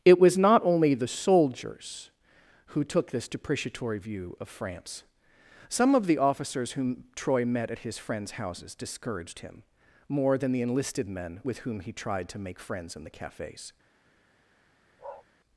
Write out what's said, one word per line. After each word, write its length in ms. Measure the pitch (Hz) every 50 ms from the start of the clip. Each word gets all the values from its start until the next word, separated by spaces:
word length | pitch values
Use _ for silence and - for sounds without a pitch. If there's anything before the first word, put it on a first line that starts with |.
| _
It 160 | 180 180 175
was 180 | 185 175 175
not 240 | 190 190 202 226 - -
only 300 | 180 175 165 160 147 139
the 140 | 113 123
soldiers 1000 | 120 - - - 196 190 175 156 135 120 - - 107 104 - - - - - - - _ _ _ _ _ _ _ _ _ _ _
who 160 | - - - -
took 280 | - - 175 - -
this 160 | - 120 -
depreciatory 720 | - - - - - 147 - - 127 - - 131 117 107 104
view 360 | 92 110 107 95 90 87 87 _
of 100 | - -
France. 540 | - - 113 95 90 85 _ - - - _ _ _ _ _ _ _ _ _ _ - - - -
Some 260 | - - 240 269 277
of 120 | 254 202
the 100 | 175 156
officers 560 | - 139 139 135 - 143 - - 135 120 117 -
whom 320 | 139 131 123 127 - - _ _
Troy 300 | - - 156 135 123 120
met 260 | 120 123 120 117 -
at 80 | 117 -
his 180 | - 120 104
friends' 340 | - - - 120 107 104 98
houses 440 | - - 110 92 87 - - 92 -
discouraged 640 | - 127 107 - - - 127 107 87 85 - - -
him 240 | - - 85 - _ _ _ _ _ _ _ _ _
more 300 | _ 139 143 135 135 135
than 140 | 127 139 131
the 100 | 127 127
enlisted 460 | 120 120 123 139 135 - - - 117
men 340 | 101 98 90 87 85 85 101 -
with 160 | 131 113 -
whom 220 | - 127 110 104
he 100 | 87 113
tried 380 | 104 - - 117 101 92 90 -
to 100 | - 110
make 200 | 98 92 90 -
friends 360 | - - 110 92 85 85 -
in 80 | 76 78
the 60 | -
cafes. 640 | - - - 71 - - 78 76 - - - - _ _ _ _ _ _ _ _ _ _ _ _ _ _ _ _ _ _ _ _ _ _ _ _ _ _ - - - - _ _ _ _ _ _ _